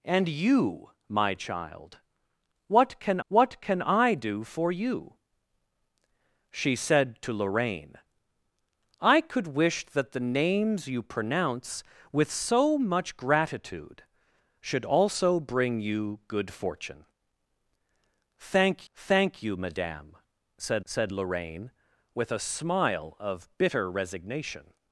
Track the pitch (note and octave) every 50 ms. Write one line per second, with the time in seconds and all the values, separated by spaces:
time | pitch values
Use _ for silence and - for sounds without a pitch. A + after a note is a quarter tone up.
0 | _ - F3 F#3+ F#3+ E3 D3 C#3+ F3 A#3+ C#4 B3+ D#3 G2+ E2 - - - _ _
1 | _ _ G#2 G#2 G#2 G2+ G2 - - - G2 F2 E2+ D#2 D#2+ D#2+ D2+ D#2 - -
2 | _ _ _ _ _ _ _ _ _ _ _ _ _ _ F#3+ A#3 C4 B3 - -
3 | - G#3+ F#3+ F3+ - _ F#3 A3 B3+ B3+ - - - - G3 F3+ - - F#3 A3
4 | B3 B3 G#3 C#3 A#2+ G#2+ G2+ G#2 A2+ - - D#3+ E3 E3+ F3+ F3 A3 B3+ A#3+ -
5 | D2 - _ _ _ _ _ _ _ _ _ _ _ _ _ _ _ _ _ _
6 | _ _ _ _ _ _ _ _ _ _ - - - D3 B2+ A2+ - - D#3+ C#3+
7 | C3+ B2 A2+ _ - - A2+ G#2 G#2 G2 G2 A2+ B2 A#2+ G2 D#2+ D2+ D2 - -
8 | _ _ _ _ _ _ _ _ _ _ _ _ _ _ _ _ _ _ _ _
9 | - A3 C4+ E4 E4 - - B3+ G3 E3 C3+ C#3+ E3 E3+ - - - - - C#3+
10 | C3 - - C3 B2 B2 B2 C#3 D3+ F3 F#3+ G3+ G#3+ A3 A3 F#3 - C3+ B2+ A#2+
11 | A2 _ - A#2 A2 A2 C#3 F3 F3+ C#3+ A#2+ B2+ - - - - - - - -
12 | - - - C#3+ D3+ - - - - - A#3+ B3 C#4 D4+ D#4 C#4+ C4 G3 F3 F3+
13 | F3+ - - - B2+ B2+ D3 D3+ D#3+ D3+ C#3+ A2 - - F#2 E2 D2+ - - -
14 | - _ _ _ _ _ _ _ _ _ _ _ - - - C3 A#2 G2+ C#3 E3
15 | G3 G#3 - - F#3+ F3+ F3+ E3+ D3 - B2 B2+ B2+ B2 A#2+ A2 G#2 G#2 G#2+ G#2+
16 | G#2+ G#2 G#2 G#2 _ _ G#2+ G#2 G2+ F#2 - - - F#2 D2+ _ - - C#2 D2
17 | D#2 _ _ _ _ _ _ _ _ _ _ _ _ _ _ _ _ _ _ _
18 | _ _ _ _ _ _ _ _ - - - F#3+ F#3+ F#3+ F3+ - - - _ -
19 | - - G3 F#3+ G3 F#3 - - - A2 G2 F2 F#2 F2+ D#2 F#2 F2 E2+ D#2 D2+
20 | D2 D2+ - - _ _ _ _ _ _ _ _ - - A#2+ G#2+ F#2 - - -
21 | A2 F#2+ G2 G2 F#2+ F2+ F2+ F2 F2 D#2+ D#2+ E2+ A2 B2+ _ _ _ _ _ _
22 | _ _ _ B2 A#2 - A#2+ G#2 - - - - D#3 E3 F3+ F#3+ F3 B2 F#2+ D#2+
23 | D2+ D#2+ - _ G#2 G2+ F#2+ F2 - _ _ _ - C3 - B2 G2 F#2 F2+ G2
24 | F#2+ F2 G2 F2+ E2+ G2 B2 D#3 D#3 - - D#2 D2 D#2+ _ _ _ _